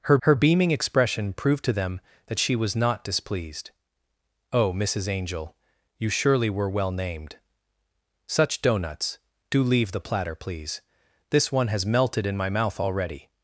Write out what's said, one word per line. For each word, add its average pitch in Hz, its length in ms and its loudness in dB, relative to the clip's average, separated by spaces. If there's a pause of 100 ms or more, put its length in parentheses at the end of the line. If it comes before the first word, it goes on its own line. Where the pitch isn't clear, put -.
Her 143 180 6
her 151 120 6
beaming 165 380 4
expression 117 640 0
proved 143 320 0
to 123 80 2
them 92 280 -2 (260)
that 110 120 -4
she - 160 0
was 110 220 0
not 120 260 0
displeased. 87 680 -6 (800)
"Oh, 110 180 4
Missus 98 380 -2
Angel, 90 480 -6 (420)
you 110 100 -2
surely 127 400 2
were 101 200 -2
well 95 240 -2
named." 87 440 -6 (880)
"Such - 360 0
doughnuts! 92 580 -2 (320)
Do 139 100 4
leave 123 300 2
the 104 100 -4
platter, 90 340 -4
please; 80 460 -8 (500)
this 147 200 2
one 131 160 0
has 101 180 -2
melted 120 420 2
in 98 100 -2
my 95 120 -2
mouth 104 300 -2
already!" 92 500 -4 (140)